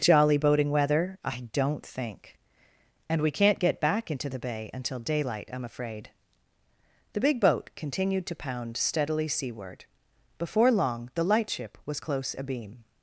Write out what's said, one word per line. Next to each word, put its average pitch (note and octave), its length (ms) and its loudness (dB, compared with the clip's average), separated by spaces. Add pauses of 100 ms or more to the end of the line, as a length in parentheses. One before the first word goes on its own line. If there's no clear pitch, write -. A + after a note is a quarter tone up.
Jolly D3+ 360 6
boating D3 340 4
weather, D3+ 520 0
I B2 300 -8
don't C#3+ 320 0
think! - 520 -10 (680)
And D#3+ 140 0
we D#3 100 2
can't G3+ 280 4
get - 200 0
back F3+ 300 0
into C#3+ 200 -4
the C3 100 -6
bay A2+ 340 -6
until B2+ 260 -6
daylight, B2 540 -2
I'm B2+ 100 -6
afraid." A2+ 460 -8 (1040)
The G#3 80 -2
big C4+ 180 2
boat D#3+ 360 4
continued F#3+ 520 -2
to D#3+ 80 -6
pound B2 420 -6
steadily D#3 500 0
seaward A2+ 580 -8 (520)
before A3 340 4
long B2 420 0
the E3 100 0
lightship G3 600 -2
was D3 140 -4
close C3+ 420 -4
abeam. A#2+ 460 -8 (180)